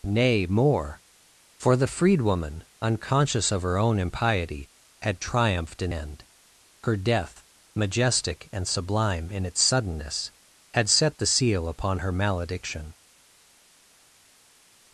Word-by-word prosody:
Nay, 110 -1 +2
more! 100 - +1 0.6
for 125 0 +4
the 135 +1 +2
freedwoman, 100 - +1 0.2
unconscious 115 - +1
of 100 -3 -1
her 90 +1 -1
own 110 0 +2
impiety, 90 -6 -2 0.3
had 105 -3 -3
triumphed 95 -8 -1
in 90 -1 -3
end; 75 -4 -9 0.6
her 115 - +1
death 115 +4 -2 0.3
majestic 110 +3 0
and 90 -2 -6
sublime 100 -3 -1
in 100 -2 -5
its 90 0 -1
suddenness 85 -13 +1 0.4
had 120 -3 +2
set 155 +7 +5
the - - -2
seal 105 -10 +3
upon 95 +3 -4
her 95 0 -4
malediction. 90 -4 -4
100 Hz, 115 wpm, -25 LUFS, 85-115 Hz, 0.6 s, set